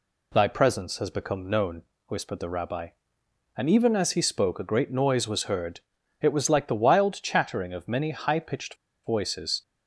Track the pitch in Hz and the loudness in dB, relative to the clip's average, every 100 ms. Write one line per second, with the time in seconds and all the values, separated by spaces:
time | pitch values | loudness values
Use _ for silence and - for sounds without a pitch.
0 | _ _ _ 110 101 - 135 107 90 - | _ _ _ 2 2 4 2 2 -8 -6
1 | 101 98 - 95 92 107 95 85 _ _ | -6 -6 -6 -6 -2 -2 -2 -6 _ _
2 | _ 104 - 98 87 87 85 87 85 _ | _ -8 -6 -8 -4 -4 -4 -6 -8 _
3 | _ _ _ _ _ - 135 220 233 214 | _ _ _ _ _ -4 2 4 4 2
4 | 175 - - - 98 87 92 107 147 127 | 0 0 -2 2 0 0 -2 0 0 0
5 | 139 127 107 104 - 95 87 87 _ _ | 2 2 0 -4 -2 -4 -4 -10 _ _
6 | _ _ 151 147 131 147 - 113 117 180 | _ _ 0 2 2 2 2 2 6 6
7 | 202 - - - - 107 90 90 98 123 | 4 -2 -2 0 0 -4 -4 -6 -4 -2
8 | 156 147 - 160 - 131 - - _ _ | -2 -4 -2 -2 -2 -8 -8 -14 _ _
9 | - 110 92 - 85 - _ _ | -2 -2 -2 -6 -6 -6 _ _